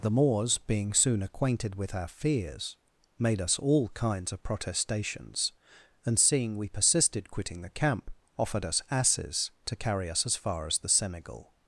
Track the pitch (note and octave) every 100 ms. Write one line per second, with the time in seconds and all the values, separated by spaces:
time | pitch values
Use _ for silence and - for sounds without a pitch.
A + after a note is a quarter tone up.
0 | A2 A#2 D3 G#2+ A#2+ - - G#2+ G2+ G#2+
1 | C3+ A2 F#2+ - C3+ A#2+ G#2+ F#2+ G2 F#2+
2 | F2 - D3+ C#3 E2 - - - _ _
3 | _ _ A#2 G#2+ F2 - C#3 D3+ A2+ -
4 | A#2 F#2+ F2+ F#2+ - G#2+ - F2+ - G#2+
5 | G#2 - A1 - - - _ - _ _
6 | - A2+ - C#3+ A2+ G#2 G#2 - - E3+
7 | - G#2+ - - - E2+ F2 - D3+ G#2+
8 | - - _ - A2+ G#2+ E2+ - - C3
9 | B2+ - - - - _ - A2+ A#2+ G2+
10 | F2 D#2+ A#2 - G#2+ E2+ D#2 - - -
11 | G2+ F2 D2 A#1 - _